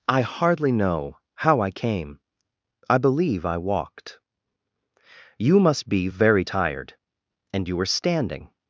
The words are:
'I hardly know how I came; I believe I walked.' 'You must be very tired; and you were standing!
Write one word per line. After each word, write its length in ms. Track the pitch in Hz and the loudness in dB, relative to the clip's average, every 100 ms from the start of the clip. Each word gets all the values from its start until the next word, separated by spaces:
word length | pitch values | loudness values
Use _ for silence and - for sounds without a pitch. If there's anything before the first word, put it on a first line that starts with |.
| - | 0
'I 140 | 131 | 0
hardly 500 | 117 - 170 165 147 | -2 -2 0 0 0
know 460 | 117 98 82 71 - _ | 2 0 0 -6 -14 _
how 260 | - 156 139 | -4 0 2
I 100 | 98 | 0
came; 480 | - 117 101 73 73 _ _ _ _ _ _ - | -2 -4 -4 -6 -14 _ _ _ _ _ _ 0
I 80 | 127 | 2
believe 480 | 135 139 175 95 | 2 2 -2 -2
I 120 | 85 85 | -2 -4
walked.' 640 | 90 95 - - - - _ _ _ _ _ _ _ _ _ - - _ | -2 -4 -4 -14 -20 -20 _ _ _ _ _ _ _ _ _ -20 -20 _
'You 220 | 117 196 | 4 6
must 300 | 180 139 - | 4 2 0
be 180 | 101 92 | 0 0
very 380 | 90 110 104 | 2 4 4
tired; 500 | 87 98 82 69 64 _ _ _ _ _ _ | 2 -2 -2 -4 -12 _ _ _ _ _ _
and 160 | 98 90 | -6 -4
you 80 | 90 | -2
were 100 | 95 | -2
standing! 640 | - 175 165 110 71 69 _ | -2 -2 -2 -4 -8 -14 _